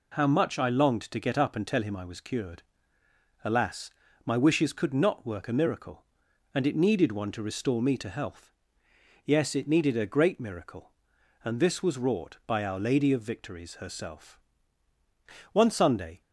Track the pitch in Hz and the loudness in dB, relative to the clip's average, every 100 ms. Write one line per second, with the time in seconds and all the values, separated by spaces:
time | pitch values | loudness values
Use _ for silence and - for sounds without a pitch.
0 | _ - 143 160 190 - 127 123 143 113 | _ 0 4 4 2 0 0 4 4 2
1 | - 117 123 127 135 117 104 131 104 98 | -4 -4 -2 0 0 -2 -2 -2 -2 -8
2 | 90 87 - 123 92 85 _ _ _ _ | -10 -14 -6 -6 -6 -12 _ _ _ _
3 | _ _ _ _ 107 117 104 - - _ | _ _ _ _ 0 0 0 -6 -16 _
4 | _ _ - 120 151 - 147 - 160 131 | _ _ -4 4 4 4 -2 -2 -2 0
5 | 202 - 120 104 - 120 160 110 - 87 | 0 -2 -8 -8 -4 0 0 -4 -12 -18
6 | _ _ _ _ _ 143 135 151 185 214 | _ _ _ _ _ -2 -2 2 2 4
7 | 156 104 101 107 104 - - 120 131 131 | 2 0 -6 -6 -8 -4 -2 0 0 -2
8 | 101 143 113 - _ _ _ _ _ _ | -6 -8 -8 -10 _ _ _ _ _ _
9 | _ _ - 147 143 143 139 160 147 117 | _ _ 2 2 2 -4 2 2 4 0
10 | 104 139 170 - 117 87 - 95 _ _ | 0 2 2 2 -10 -10 -14 -18 _ _
11 | _ _ _ _ 113 120 175 - 185 127 | _ _ _ _ -6 0 0 2 -4 0
12 | 127 98 78 - - 110 101 95 110 139 | -2 -2 -6 -18 -4 -2 -2 -2 0 2
13 | 139 135 107 110 - 87 82 - 90 - | 4 0 -2 -10 -10 -14 -14 -14 -12 -10
14 | 85 78 - - _ _ _ _ _ _ | -12 -12 -20 -20 _ _ _ _ _ _
15 | _ _ _ - - 190 226 - 170 110 | _ _ _ -20 -2 4 4 4 2 2
16 | 82 87 _ | -4 -14 _